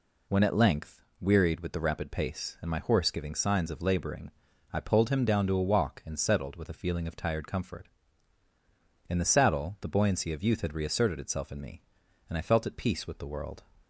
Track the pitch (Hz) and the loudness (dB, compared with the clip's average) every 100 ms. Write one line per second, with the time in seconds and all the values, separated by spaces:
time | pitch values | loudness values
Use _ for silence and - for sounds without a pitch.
0 | _ _ _ 98 101 95 113 76 - - | _ _ _ 2 4 4 4 2 -6 -20
1 | _ _ 90 101 87 80 82 85 78 80 | _ _ 4 4 4 0 -4 -2 -2 -2
2 | 76 - 76 - - - 82 80 - 110 | -4 -4 -4 -4 -14 -10 -4 -4 2 2
3 | - - 73 73 101 101 85 78 87 92 | 2 -4 -6 -4 0 0 0 -2 0 0
4 | 78 73 82 _ _ _ _ 85 - 110 | -2 -8 -12 _ _ _ _ -6 2 4
5 | 117 135 117 104 95 95 92 101 69 - | 4 2 2 2 2 0 2 2 2 -6
6 | - 78 - 98 69 85 80 82 90 87 | -10 -4 0 0 0 -8 -10 -4 -2 -2
7 | 82 - 85 78 76 95 90 92 - _ | -2 -4 -4 -4 -4 -6 -6 -14 -16 _
8 | _ _ _ _ _ _ _ _ _ _ | _ _ _ _ _ _ _ _ _ _
9 | - 87 87 143 127 76 80 104 85 98 | -4 0 4 4 4 2 -4 -8 -2 2
10 | 104 90 82 76 104 113 78 76 76 - | 2 0 -4 -2 0 0 -2 -4 -4 0
11 | 117 73 67 73 71 71 65 82 _ _ | 0 0 -6 -6 -6 -10 -12 -14 _ _
12 | _ _ _ 82 - 113 113 - 120 - | _ _ _ -6 2 2 2 -4 -2 -2
13 | - 76 71 73 71 71 _ _ | -6 -10 -8 -8 -8 -12 _ _